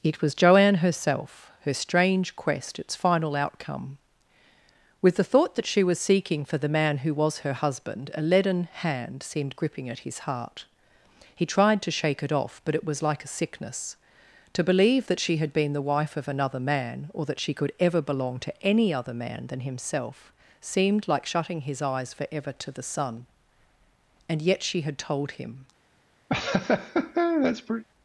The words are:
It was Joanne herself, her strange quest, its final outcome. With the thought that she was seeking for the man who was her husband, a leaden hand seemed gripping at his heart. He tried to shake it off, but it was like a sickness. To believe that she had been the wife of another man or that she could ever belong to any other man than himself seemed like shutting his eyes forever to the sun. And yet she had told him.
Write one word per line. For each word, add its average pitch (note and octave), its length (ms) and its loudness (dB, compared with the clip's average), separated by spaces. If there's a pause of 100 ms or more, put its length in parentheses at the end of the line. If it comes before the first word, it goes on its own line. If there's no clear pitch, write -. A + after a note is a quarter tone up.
It - 160 0
was D3+ 140 0
Joanne G3 420 8
herself, D#3 760 -2 (100)
her C#3+ 140 -2
strange F#3 600 2
quest, - 440 -4
its - 160 -8
final D#3+ 400 0
outcome. C#3 640 -6 (1000)
With F3+ 160 6
the G3+ 80 2
thought D4+ 320 4
that A3+ 100 -4
she - 180 2
was F3+ 160 2
seeking F3+ 440 2
for D#3 140 -4
the C#3+ 120 0
man D3+ 300 2
who D3+ 140 -2
was D3+ 260 0
her C#3 140 -4
husband, B2+ 640 -4
a D#3+ 60 -4
leaden F3+ 420 4
hand C3+ 580 -4
seemed C#3 340 -6
gripping C3+ 340 -6
at A#2 100 -8
his - 200 -10
heart. - 460 -8 (680)
He F3 100 0
tried G3+ 380 4
to F3 100 -4
shake D3+ 320 -2
it C#3 80 -4
off, - 320 -2
but D#3 140 -2
it - 80 -4
was D3+ 180 -2
like D3+ 220 -2
a - 100 -12
sickness. - 600 -8 (560)
To F#3 100 0
believe G3 440 4
that F3+ 120 0
she E3 180 0
had D3+ 160 -2
been D3 200 2
the C#3+ 160 -2
wife D3 260 0
of D3 140 -4
another C#3 320 -2
man C3 520 -4
or D#3 120 -4
that C#3+ 160 -4
she D3 120 -4
could C#3+ 280 -2
ever F3 200 4
belong C3 380 -4
to - 240 -8
any G#3 300 4
other B2+ 200 -4
man A#2+ 340 -8
than B2+ 140 -6
himself B2+ 680 -6 (300)
seemed G3 480 0
like D3 160 2
shutting E3 380 -4
his C3+ 180 -6
eyes C3 320 -2
forever D3 400 -8
to - 180 -10
the C3+ 120 -12
sun. B2 440 -6 (1000)
And D#3+ 120 0
yet F3+ 220 2
she F3 200 -2
had C#3+ 140 -4
told C#3+ 360 -4
him. C3 340 -14 (2500)